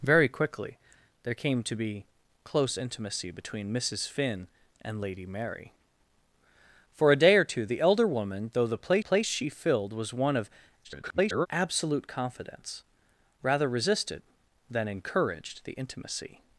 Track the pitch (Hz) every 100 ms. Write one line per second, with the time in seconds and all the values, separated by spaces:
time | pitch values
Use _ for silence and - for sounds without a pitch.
0 | 131 160 131 - 151 - - - _ _
1 | _ _ 123 117 151 127 110 110 110 104
2 | - _ _ _ - 156 131 - 127 -
3 | 107 - - 85 - 107 101 120 - 104
4 | - - 135 98 90 _ _ _ 113 107
5 | 101 95 92 98 113 85 - _ _ _
6 | _ _ _ _ _ _ - - _ -
7 | 151 139 165 202 165 - 107 120 165 208
8 | 226 123 101 95 113 123 117 113 - 190
9 | - 190 226 - 147 - 170 123 101 110
10 | 107 120 139 135 101 - - _ - 71
11 | - - 202 233 - 170 185 - 160 143
12 | - - 127 - - - - - _ _
13 | _ _ _ _ 131 143 143 120 180 208
14 | - - _ _ _ _ _ 117 107 98
15 | - 190 135 82 - - - - 127 -
16 | - - - - _